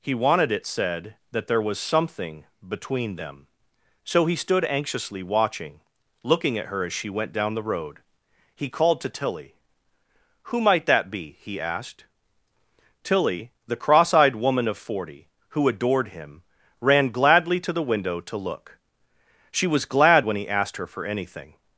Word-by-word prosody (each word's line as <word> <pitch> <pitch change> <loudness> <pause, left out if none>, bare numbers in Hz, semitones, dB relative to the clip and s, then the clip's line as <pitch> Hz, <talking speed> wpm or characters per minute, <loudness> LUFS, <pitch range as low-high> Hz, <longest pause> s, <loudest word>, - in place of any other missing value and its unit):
He 135 - -2
wanted 125 +4 +3
it - - -2
said 90 +5 -4 0.2
that 115 - -4
there 115 -1 +2
was 105 -2 -4
something 100 - -2 0.2
between 120 -8 -5
them. 70 -3 -12 0.6
So 170 -1 +2
he 170 +2 0
stood 185 +1 +1
anxiously 125 -8 -4
watching, 105 +4 -2 0.4
looking - - +1
at - - -5
her - - -4
as - - -6
she 105 - -5
went 110 +2 -5
down 105 0 -1
the 110 0 -5
road. 75 -8 -6 0.6
He 140 - -5
called 165 +5 +2
to - - -5
Tilly. - - -7 0.9
"Who 240 - -3
might 190 -8 +4
that 95 - +4
be?" 85 -9 -9
he - - -9
asked. - - -7 1.0
Tilly, 110 +7 0 0.2
the 120 - -3
cross 155 +6 +5
eyed 150 -7 +7
woman 125 +1 0
of 105 - -2
forty, 80 -5 -9 0.2
who 145 -2 0
adored 130 -2 +1
him, 80 -3 -16 0.4
ran 140 0 +5
gladly 170 +8 +5
to 175 0 -5
the 170 -1 -2
window 100 - -2
to - - -8
look. - - -9 0.7
She 185 - +1
was 150 -6 +1
glad 150 +3 +7
when 110 -1 -2
he 100 - -6
asked 100 0 -1
her - - -7
for - - -9
anything. 105 -4 -8
115 Hz, 165 wpm, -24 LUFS, 100-150 Hz, 1.0 s, eyed